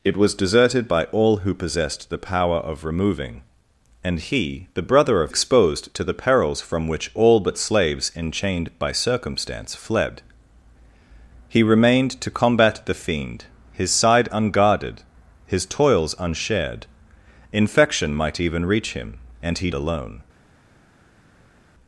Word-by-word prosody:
It 100 - 0
was 105 0 +3
deserted 120 +4 +3
by 85 -2 +1
all 110 0 +2
who 95 0 -3
possessed 85 -4 -5
the - - -6
power 90 -3 -1
of 80 -3 -8
removing; 80 -3 -3 0.6
and 90 -2 -3
he, 70 +1 -4
the - - -4
brother - - +4
of - - -4
exposed - - +2
to - - -5
the - - -4
perils 70 - +1
from 80 -1 -5
which 80 -1 -5
all 115 +1 +6
but 95 - -4
slaves 75 -4 0
enchained 85 +1 -4
by - - -3
circumstance - - -3
fled. - - -3 1.2
He 90 - +3
remained 120 +4 +4
to - - -5
combat 110 -3 +3
the 90 - -2
fiend, 70 -10 -7 0.3
his 90 -2 -3
side 115 +5 +5
unguarded, 105 -1 +1 0.4
his 95 0 -3
toils 95 - +2
unshared, 85 -3 -4 0.6
infection 105 - +2
might 80 +3 -3
even 85 0 -2
reach 105 +4 -1
him, - - -11 0.2
and 85 0 -3
he 90 - -3
alone. 75 0 -6
95 Hz, 135 wpm, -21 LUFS, 80-110 Hz, 1.2 s, all